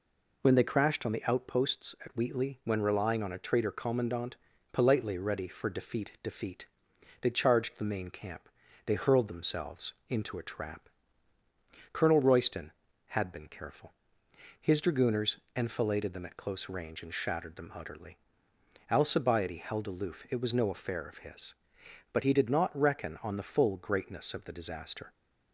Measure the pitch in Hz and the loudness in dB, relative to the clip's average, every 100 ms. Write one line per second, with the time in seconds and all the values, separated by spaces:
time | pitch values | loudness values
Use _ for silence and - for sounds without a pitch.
0 | _ _ _ _ 135 127 123 143 147 - | _ _ _ _ 4 4 4 2 2 0
1 | 117 107 - 123 - 123 139 - - - | -4 -2 0 -2 0 0 0 -2 -6 -8
2 | - - 123 139 135 131 - 110 104 104 | -10 -6 -4 -2 -6 -4 -2 0 2 2
3 | 107 113 101 90 - 120 107 - 117 120 | 2 0 -4 -6 0 0 0 -2 -2 0
4 | 120 120 120 - _ _ _ - 123 139 | 0 -2 -6 -12 _ _ _ 2 4 4
5 | 107 90 101 98 87 - 110 92 - 117 | 2 -4 -2 -2 -4 -6 -6 -6 -6 -6
6 | 101 - 107 - 101 - - _ _ _ | -6 -8 -10 -6 -8 -8 -18 _ _ _
7 | - _ 123 - 131 120 113 - 104 101 | -20 _ 0 4 6 6 4 -6 -4 -4
8 | 90 - 95 85 _ _ _ - - 104 | -8 -10 -12 -12 _ _ _ -12 -2 2
9 | - 131 107 85 85 87 73 78 - _ | 6 6 4 -4 -4 -4 -6 -8 -10 _
10 | _ 117 104 90 - - 78 - _ _ | _ -4 -4 -8 -10 -8 -10 -10 _ _
11 | _ _ _ _ _ _ _ - - - | _ _ _ _ _ _ _ -20 -14 2
12 | 160 156 131 127 - 90 78 _ _ _ | 6 8 8 6 4 -4 -10 _ _ _
13 | _ 110 92 80 78 - 76 - - _ | _ -2 -2 -6 -16 -12 -14 -14 -20 _
14 | _ _ _ - - _ - 156 175 131 | _ _ _ -20 -20 _ 2 4 4 4
15 | 123 107 107 - _ - 117 - 110 104 | 4 4 0 -4 _ -4 -4 0 0 2
16 | 101 90 87 - - 95 - 95 80 82 | 0 -6 -10 -8 -6 -6 -6 -8 -8 -12
17 | 82 - - 85 82 80 82 87 82 78 | -8 -4 -2 -4 -6 -14 -12 -12 -12 -12
18 | 82 - _ _ _ _ _ - - 117 | -16 -20 _ _ _ _ _ -20 0 2
19 | 147 - 120 113 92 85 - 110 107 90 | 4 2 4 2 0 -6 -4 -4 -4 -6
20 | 98 - - 123 120 120 107 92 - 90 | -6 -8 -6 -4 0 2 0 -2 -4 -6
21 | 76 - 76 - - - _ _ - - | -6 -14 -16 -14 -14 -16 _ _ -20 -20
22 | _ 120 135 135 120 143 180 143 147 139 | _ 0 4 4 4 2 0 2 2 2
23 | 80 82 110 101 - - 120 95 - 98 | -8 -6 -4 -4 -2 4 4 2 0 -2
24 | - 90 - 92 - 85 85 80 78 - | 0 -8 -6 -6 -10 -8 -8 -8 -8 -10
25 | - _ _ _ _ | -10 _ _ _ _